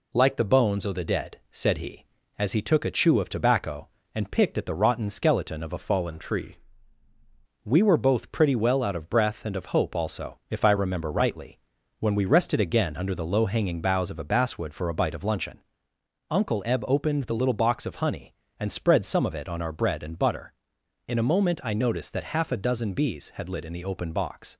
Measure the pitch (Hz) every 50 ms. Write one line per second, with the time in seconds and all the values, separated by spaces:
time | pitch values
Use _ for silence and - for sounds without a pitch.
0 | _ _ - 113 127 139 139 - 113 95 127 135 123 104 101 101 98 104 90 90
1 | 85 87 98 80 65 - - - _ _ - - - 110 90 76 73 67 - -
2 | _ _ _ _ _ _ _ - 104 95 - 110 104 - 160 151 - - - -
3 | - 170 143 107 90 - - 87 - 120 120 101 - 82 73 73 - _ _ _
4 | _ _ _ 113 107 - - - 220 - - 117 - - 82 85 104 117 120 117
5 | 110 101 - - - 160 135 95 80 - 82 78 82 80 85 87 - - 104 95
6 | 87 85 80 82 - - 113 92 - - - - - - - - - _ _ _
7 | _ _ _ _ - - - _ _ _ _ _ _ 104 120 170 220 214 175 123
8 | 104 135 135 110 - - - - 160 143 135 113 104 117 131 139 120 104 92 85
9 | 78 - - 117 107 107 104 - - 107 95 95 - - - 156 101 - - 85
10 | 80 80 - - 78 65 - _ _ _ 110 - - 107 104 98 98 92 92 87
11 | 82 78 76 104 127 123 - 80 71 - - _ _ _ _ _ _ _ _ _
12 | 110 107 104 104 98 92 127 175 - - - 120 101 82 98 113 98 80 76 76
13 | 92 95 92 87 82 82 92 107 113 98 101 113 107 92 85 85 82 95 95 92
14 | 92 90 87 80 73 76 101 120 127 123 - - 82 76 - - 92 85 80 80
15 | 92 80 76 76 90 104 107 92 - - - - _ _ _ _ _ _ _ _
16 | _ _ _ _ _ _ 147 185 214 - 117 104 92 117 127 123 110 - 135 147
17 | - 156 147 147 127 - 117 110 131 131 117 98 113 117 117 - - 101 - -
18 | 156 156 98 76 - - _ _ _ _ _ _ 107 101 - - _ 170 165 120
19 | 98 - - 180 139 92 78 76 71 - 85 85 85 82 80 80 113 101 80 73
20 | 78 80 82 90 135 120 87 62 - - _ _ _ _ _ _ _ _ _ _
21 | _ - 120 117 113 127 160 202 202 175 170 - - 120 104 104 120 123 101 85
22 | 76 - - 95 90 - - 160 160 - 131 104 92 123 123 120 117 107 92 92
23 | 151 127 85 73 - - - - 90 87 92 80 76 80 85 87 85 98 92 -
24 | 87 82 80 98 90 76 - - - - -